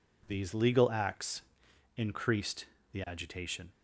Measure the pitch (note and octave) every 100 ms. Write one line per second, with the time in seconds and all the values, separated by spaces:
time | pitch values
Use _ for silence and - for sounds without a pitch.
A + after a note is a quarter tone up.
0 | _ _ - G2 F#2+ A2 B2 B2 A#2+ A2+
1 | G2 - - - - _ _ _ _ -
2 | G#2+ G2 - G#2+ G2 - - _ _ G2
3 | F#2 E2+ E2+ F#2 F2 - F2+ _